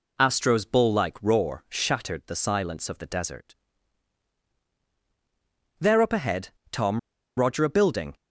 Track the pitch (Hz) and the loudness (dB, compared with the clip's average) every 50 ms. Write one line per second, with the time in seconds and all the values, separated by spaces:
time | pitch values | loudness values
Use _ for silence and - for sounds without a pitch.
0 | _ _ _ - 131 131 - - - 131 117 110 98 _ - 127 120 113 104 104 | _ _ _ 0 0 2 2 0 2 2 2 2 0 _ 2 4 4 4 4 2
1 | 92 85 - - - 104 113 110 90 73 67 - _ _ - - - - 139 117 | 0 0 -4 -4 0 2 2 4 2 0 -6 -10 _ _ -8 -6 -4 -4 -4 -4
2 | - - 87 76 _ - - - - 113 101 101 95 85 82 80 - - 92 _ | -4 -8 -10 -10 _ -10 -8 -6 -4 -2 -2 -2 -2 -4 -8 -8 -10 -10 -10 _
3 | 80 76 - 90 87 - 67 60 - _ - _ _ _ _ _ _ _ _ _ | -10 -8 -6 -6 -6 -6 -10 -14 -16 _ -20 _ _ _ _ _ _ _ _ _
4 | _ _ _ _ _ _ _ _ _ _ _ _ _ _ _ _ _ _ _ _ | _ _ _ _ _ _ _ _ _ _ _ _ _ _ _ _ _ _ _ _
5 | _ _ _ _ _ _ _ _ _ _ _ _ _ _ _ _ 160 208 220 220 | _ _ _ _ _ _ _ _ _ _ _ _ _ _ _ _ 2 4 4 4
6 | 226 - 233 208 139 113 90 95 95 - _ _ _ _ - - 113 98 104 117 | 4 2 0 -2 -2 -2 -4 -4 -6 -10 _ _ _ _ -4 -2 0 0 0 -2
7 | _ _ _ _ _ _ _ 123 123 127 - - 156 147 - 196 208 180 - 98 | _ _ _ _ _ _ _ 0 0 0 2 0 -2 2 2 2 2 2 2 -2
8 | 80 71 69 _ _ _ | -8 -8 -14 _ _ _